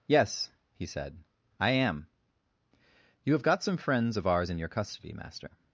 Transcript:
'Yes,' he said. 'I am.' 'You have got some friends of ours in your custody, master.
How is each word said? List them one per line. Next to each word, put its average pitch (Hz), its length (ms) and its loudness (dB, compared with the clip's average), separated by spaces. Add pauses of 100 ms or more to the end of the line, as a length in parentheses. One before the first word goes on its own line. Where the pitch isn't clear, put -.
'Yes,' - 440 2 (220)
he - 120 -8
said. 76 380 -10 (360)
'I 98 120 2
am.' 110 360 0 (1160)
'You 135 100 2
have 147 100 2
got 170 200 2
some 190 140 0
friends 117 400 0
of 87 80 -2
ours 90 260 2
in 85 80 -2
your 82 100 -4
custody, - 440 -8
master. - 380 -14 (240)